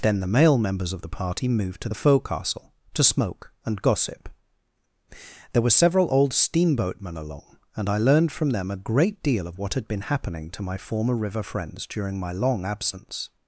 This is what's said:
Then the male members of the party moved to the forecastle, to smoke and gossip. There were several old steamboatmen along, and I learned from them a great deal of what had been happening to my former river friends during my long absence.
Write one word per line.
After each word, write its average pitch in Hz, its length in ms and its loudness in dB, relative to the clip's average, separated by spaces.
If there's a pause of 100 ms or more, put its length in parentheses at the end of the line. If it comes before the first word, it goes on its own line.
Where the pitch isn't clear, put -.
Then 104 180 2
the 92 80 -4
male 135 300 6
members 95 360 0
of 92 80 -8
the - 140 -8
party 92 320 -2
moved 104 340 0
to - 80 -4
the 101 80 -2
forecastle, - 760 0 (200)
to 147 100 2
smoke - 480 0 (140)
and 110 160 -4
gossip. - 480 -2 (1200)
There 120 100 4
were 117 80 2
several 175 400 4
old 135 220 4
steamboatmen 113 880 0
along, 76 400 -10 (180)
and 101 140 -2
I 104 80 0
learned 147 340 4
from 147 200 -2
them 98 200 -2
a 98 60 -6
great 131 440 0
deal 110 240 0
of 85 120 -8
what 98 160 -4
had 123 140 -4
been 101 220 -4
happening 82 420 -4
to - 120 -8
my 92 140 -4
former 110 380 -2
river 107 280 -4
friends 80 420 -8
during 98 320 -6
my 90 140 -6
long 101 340 -2
absence. - 640 -8 (180)